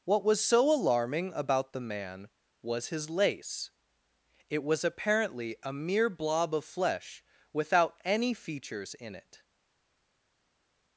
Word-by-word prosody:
What 205 +2 +2
was 215 0 +4
so 245 +7 +6
alarming 155 - +1
about 135 -2 0
the 130 - -6
man 100 -4 -8 0.3
was 120 +1 -3
his 155 -1 -5
lace 195 +5 0 0.8
it 150 -1 -2
was 155 +2 +1
apparently 170 - 0
a 135 - -5
mere 185 +11 +1
blob 160 -2 -1
of 155 -1 -1
flesh 180 +3 -3 0.3
without 160 +3 +3
any 220 +6 +2
features 140 - -8
in - - -13
it. - - -20
160 Hz, 125 wpm, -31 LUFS, 130-200 Hz, 0.8 s, so